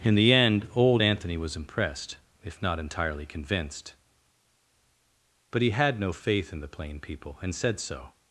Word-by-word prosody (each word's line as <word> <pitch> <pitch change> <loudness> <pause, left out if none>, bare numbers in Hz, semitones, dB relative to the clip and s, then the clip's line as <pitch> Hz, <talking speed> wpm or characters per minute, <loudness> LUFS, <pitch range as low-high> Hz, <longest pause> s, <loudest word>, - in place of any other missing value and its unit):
In 110 -2 +4
the 110 +4 +8
end 115 -4 +5
old 120 -2 +5
Anthony 105 -5 +2
was 80 -1 -6
impressed, 80 -2 -5 0.3
if 85 +1 -14
not 85 -4 -2
entirely 80 -2 -5
convinced. 75 -1 -6 1.6
But 120 - -1
he 120 0 +3
had 130 +1 +1
no 95 -3 -3
faith 100 0 -2
in 80 - -9
the 75 - -12
plain 75 0 -12
people, 75 -1 -14
and 90 -1 -6
said - - -2
so. - - -9
90 Hz, 165 wpm, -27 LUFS, 80-110 Hz, 1.6 s, the